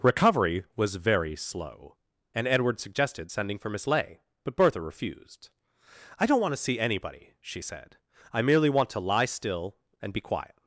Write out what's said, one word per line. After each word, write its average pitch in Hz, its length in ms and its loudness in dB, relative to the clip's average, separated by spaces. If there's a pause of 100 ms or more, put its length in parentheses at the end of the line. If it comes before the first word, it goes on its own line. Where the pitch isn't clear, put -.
Recovery 120 600 4 (120)
was 104 200 0
very 85 400 0
slow, 69 600 -12 (380)
and 117 140 -2
Edward 123 320 2
suggested 104 520 -4
sending 104 280 -4
for 107 120 -8
Miss 104 160 -6
Ley, - 360 -2 (240)
but 127 100 -6
Bertha 175 240 4
refused. - 680 -10 (680)
"I 226 80 2
don't 262 140 4
want 175 140 0
to 131 40 -4
see 123 220 -2
anybody," 95 600 -4
she - 200 -10
said; 73 360 -14 (360)
"I 117 100 0
merely 151 280 6
want 135 200 2
to 104 100 -4
lie 101 260 2
still 95 500 -6 (240)
and 101 120 -8
be 104 80 -4
quiet." - 340 -6 (120)